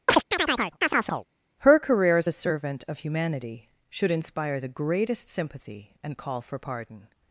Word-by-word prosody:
Her 285 +3 +10
career 195 - +3
as 170 0 +2
a 170 - +2
servant 145 -5 -1
of 150 -1 -9
humanity 140 -8 -5 0.2
should 195 +4 -1
inspire 155 -4 -3
the 130 - -8
greatest 175 - -2
sympathy 125 - -8
and 150 -1 -8
call 125 -2 -8
for 140 +2 -10
pardon. 115 -5 -11
150 Hz, 130 wpm, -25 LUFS, 125-170 Hz, 0.2 s, Her